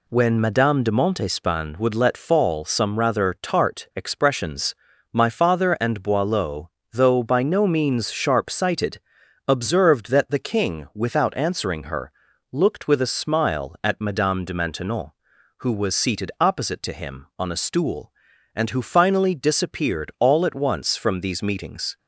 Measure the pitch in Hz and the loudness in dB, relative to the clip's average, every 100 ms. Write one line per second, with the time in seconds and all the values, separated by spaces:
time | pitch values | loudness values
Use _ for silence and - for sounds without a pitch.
0 | _ 120 117 113 110 107 139 143 117 110 | _ 2 4 4 2 2 2 4 2 2
1 | 170 185 101 - 90 82 78 80 113 110 | 2 0 -4 -2 -2 -2 -4 -2 -2 2
2 | 123 - - 165 107 78 78 - 104 107 | 0 0 0 2 2 -2 -4 -2 0 2
3 | 117 104 95 87 - 180 113 - - - | 0 2 0 -2 -2 0 0 -2 -12 -12
4 | - - 143 135 85 69 - - _ _ | -10 0 0 0 -6 -6 -8 -8 _ _
5 | _ 117 117 - 170 180 185 170 117 104 | _ 0 0 4 2 4 0 0 0 -2
6 | 101 101 101 110 80 73 80 _ _ 110 | 0 0 2 0 -2 -6 -12 _ _ 2
7 | 131 127 117 123 135 185 202 160 147 123 | 4 4 2 0 2 2 2 2 2 0
8 | 104 - - 123 - - 185 175 85 - | -2 -4 2 0 0 -2 -2 0 -4 -6
9 | _ _ _ _ - 131 113 180 180 131 | _ _ _ _ -2 0 2 4 4 4
10 | 104 139 - 139 - 226 143 80 71 104 | 2 0 2 -4 -2 -2 -2 -4 -10 -4
11 | 117 151 123 - 160 180 95 80 71 78 | -2 2 0 0 -2 -2 -4 -4 -4 -6
12 | 64 _ _ _ _ 131 196 - - 139 | -6 _ _ _ _ 0 0 0 0 2
13 | 127 - - 156 139 76 69 82 107 - | 2 -4 -2 0 2 0 -6 -4 -4 -2
14 | 104 101 98 92 87 87 85 78 90 113 | -2 0 0 0 -4 -4 -4 -4 -6 -6
15 | 73 _ _ _ _ _ 127 104 101 - | -8 _ _ _ _ _ -4 -2 -2 0
16 | 131 104 92 - 180 185 117 85 - 73 | -2 -2 -6 0 0 0 -6 -6 -8 -8
17 | 76 67 67 - 92 85 - 175 147 73 | -10 -12 -18 -8 -6 -4 -2 -2 -2 -4
18 | - _ _ _ _ - 113 131 117 170 | -10 _ _ _ _ -6 -2 -2 2 2
19 | 185 190 190 156 147 - 180 - 143 82 | 4 2 0 2 0 0 -4 -2 -2 -2
20 | 76 _ 123 156 175 139 139 85 - - | -6 _ 4 4 2 0 -2 -2 -4 -2
21 | 113 92 92 87 101 98 80 85 - - | -2 0 -2 -2 -2 -4 -6 -8 -10 -10